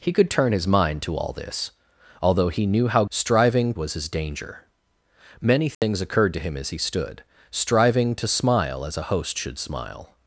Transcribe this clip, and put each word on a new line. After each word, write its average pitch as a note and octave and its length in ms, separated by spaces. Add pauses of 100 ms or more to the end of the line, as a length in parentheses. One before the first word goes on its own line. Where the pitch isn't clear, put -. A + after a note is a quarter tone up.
He F3 100
could F3+ 200
turn C3 200
his F#2+ 160
mind E2+ 360
to E2 120
all - 160
this, - 400 (500)
although F2+ 280
he G#2 160
knew G#2+ 220
how A2 220
striving A#2+ 680
was D#2 160
his D#2 160
danger. - 560 (760)
Many C#3 300
things G#2+ 320
occurred G2 320
to E2 60
him D2+ 180
as C#2 140
he E2+ 80
stood, - 440 (280)
striving A#2+ 640
to A2+ 120
smile E2 560
as D2+ 140
a D#2+ 120
host F2 280
should - 220
smile. A1+ 560 (120)